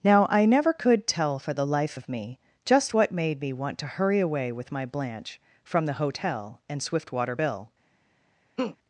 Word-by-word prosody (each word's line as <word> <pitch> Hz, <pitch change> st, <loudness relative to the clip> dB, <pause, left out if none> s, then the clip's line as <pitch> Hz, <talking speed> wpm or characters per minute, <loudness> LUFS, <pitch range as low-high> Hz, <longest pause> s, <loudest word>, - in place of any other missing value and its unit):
Now, 200 Hz, -1 st, +7 dB
I 210 Hz, 0 st, +5 dB
never 285 Hz, +8 st, +6 dB
could 240 Hz, -8 st, +3 dB
tell 150 Hz, -8 st, +1 dB
for 145 Hz, +2 st, -5 dB
the 140 Hz, 0 st, -1 dB
life 145 Hz, -1 st, -1 dB
of 130 Hz, -, -14 dB
me 120 Hz, +1 st, -8 dB, 0.3 s
just 270 Hz, -1 st, +4 dB
what 220 Hz, -3 st, +4 dB
made 160 Hz, -5 st, -2 dB
me 140 Hz, -2 st, -4 dB
want 140 Hz, +2 st, -6 dB
to 145 Hz, -, -6 dB
hurry 195 Hz, +8 st, +1 dB
away 145 Hz, -9 st, -1 dB
with 125 Hz, +3 st, -10 dB
my 135 Hz, -2 st, -4 dB
Blanche 125 Hz, -4 st, -8 dB, 0.2 s
from 170 Hz, -3 st, 0 dB
the 145 Hz, -, -2 dB
hotel 135 Hz, -, -4 dB
and 145 Hz, -1 st, -6 dB
Swiftwater 125 Hz, -6 st, -3 dB
Bill. 120 Hz, -7 st, -3 dB
145 Hz, 180 wpm, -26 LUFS, 130-190 Hz, 0.3 s, Now